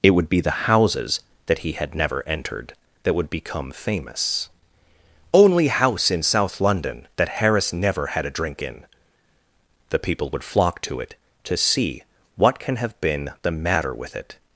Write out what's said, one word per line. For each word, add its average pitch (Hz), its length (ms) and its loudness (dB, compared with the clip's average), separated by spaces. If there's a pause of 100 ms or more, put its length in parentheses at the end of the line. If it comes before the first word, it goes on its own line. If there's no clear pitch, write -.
It 98 80 10
would 87 180 4
be 90 120 4
the 78 100 0
houses 110 680 0 (240)
that 82 140 0
he 78 140 -4
had 76 220 -6
never 73 320 -2
entered 62 480 -8 (280)
that 92 100 2
would 82 160 -2
become 73 420 -8
famous. - 800 -6 (840)
"Only 180 340 8
house 123 440 2
in 85 120 0
South 101 380 0
London 73 460 0 (100)
that 85 120 2
Harris 107 440 0
never 87 340 0
had 76 180 -4
a 69 60 -4
drink 76 320 -4
in!" 62 240 -8 (1040)
The - 100 -2
people 78 320 -4
would - 120 -6
flock - 400 0
to 65 180 -8
it - 140 -12 (300)
to 90 120 -2
see - 460 -2 (320)
what 107 240 4
can 131 180 -4
have 117 240 -6
been 71 320 -2 (100)
the 87 80 0
matter 80 440 -2
with 60 200 -12
it. - 220 -12 (180)